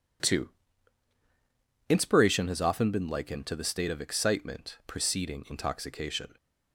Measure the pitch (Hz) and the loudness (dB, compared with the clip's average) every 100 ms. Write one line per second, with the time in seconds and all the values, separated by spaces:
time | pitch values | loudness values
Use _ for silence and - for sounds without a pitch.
0 | _ _ - 87 62 _ _ _ _ _ | _ _ 0 0 -2 _ _ _ _ _
1 | _ _ _ _ _ _ _ _ _ 165 | _ _ _ _ _ _ _ _ _ 0
2 | - 180 101 - 92 90 85 - 110 101 | 6 8 8 4 0 2 0 2 0 0
3 | 85 76 71 71 69 78 80 - 87 78 | -2 -4 -4 -10 -6 -6 -4 -2 -2 -4
4 | 69 - 107 104 - 67 - - - - | -4 0 2 0 -2 -12 -14 -18 -12 -4
5 | - 98 85 71 - 71 73 - 67 - | -2 -2 -4 -6 -10 -6 -6 -6 -10 -8
6 | 76 - - - _ _ _ | -6 -6 -10 -18 _ _ _